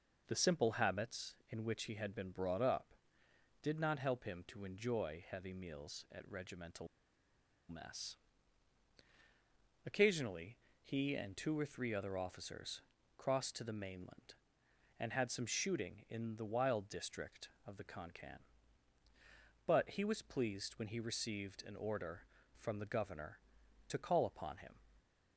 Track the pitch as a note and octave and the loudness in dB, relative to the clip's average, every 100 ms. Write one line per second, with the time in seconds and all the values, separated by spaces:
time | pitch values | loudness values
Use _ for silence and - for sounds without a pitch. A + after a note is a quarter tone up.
0 | _ _ - F2+ - F3 A2+ G#2+ G#2+ F#2+ | _ _ -2 4 6 8 6 6 4 4
1 | - - - - - A2+ A2+ A2 - G#2+ | -2 -4 -10 -12 -8 -2 0 0 -2 -2
2 | G#2 G2+ F#2 F2+ F#2 F#2 B2+ F2+ - - | -2 -2 -4 0 2 4 6 4 -2 -20
3 | _ _ - - _ _ D3 D#3 D#3+ D3 | _ _ -20 -20 _ _ -2 2 2 2
4 | C3+ B2 A2 F2 F2+ G2+ F#2+ F#2+ A#2+ A2+ | 2 2 0 -6 -8 -8 -6 -2 2 4
5 | E2 D#2+ - F#2+ F#2+ F#2 F2+ D2 D2+ - | 2 -2 -6 -6 -6 -6 -6 -6 -8 -10
6 | - - - G2 F#2 F2+ E2+ - E2 _ | -10 -14 -8 -8 -6 -8 -10 -8 -12 _
7 | _ _ _ _ _ _ - E2 - - | _ _ _ _ _ _ -12 -10 -8 -8
8 | - - _ _ _ _ _ _ _ - | -8 -10 _ _ _ _ _ _ _ -20
9 | - - - _ _ _ _ _ - - | -20 -20 -20 _ _ _ _ _ -8 8
10 | G#3 E3 A#2+ E2+ F2 - - _ - C#3 | 8 8 0 -2 -8 -12 -20 _ -2 2
11 | C#3 C#3 G2 - D#3 D3+ D3 - B2 G#2 | 2 0 -2 -4 0 0 0 -2 0 0
12 | G2 F#2+ F#2 - - - - - - _ | 0 0 -2 -4 -10 -8 -8 -8 -12 _
13 | _ - - C3+ - - A2+ G#2+ G2 F#2 | _ -4 2 2 0 -4 -4 -4 -4 -6
14 | F2+ - - - _ _ _ _ _ - | -10 -14 -18 -20 _ _ _ _ _ -4
15 | A#2 C3 B2 - A#2 - G3 E3 F2+ A2 | -2 2 0 0 0 0 2 2 0 -6
16 | - A2+ A2+ G#2+ G#2+ A#2 C3 G#2+ G2+ F2 | -8 -4 -2 -2 0 4 4 4 0 -6
17 | - - D2+ - - - - G2 - - | -6 -6 -8 -8 -16 -14 -14 -12 -10 -8
18 | F2 - C2+ C2+ - - _ _ _ _ | -10 -10 -14 -14 -18 -20 _ _ _ _
19 | _ - - - - _ - D3+ - - | _ -20 -20 -20 -20 _ 6 6 6 0
20 | G#3 G#3+ - - A#2 G2 - - G#2+ A#2 | 0 0 -2 0 2 0 -6 -6 -4 -2
21 | A2+ - - G#2 G2 - F#2 G2 G#2 G#2 | -2 -2 -2 -2 -6 -8 -10 -4 -2 0
22 | F2 F2+ - - - - - G#2 G#2 A#2 | -2 -6 -12 -20 -20 -6 -4 -4 0 0
23 | G2+ D2+ D2+ - - - - - - - | -2 -4 -8 -10 -20 -20 -20 -20 -6 -6
24 | - F3 A2 - D#2 C#2 - - - - | 4 4 4 0 -8 -6 -12 -16 -20 -20
25 | _ _ _ | _ _ _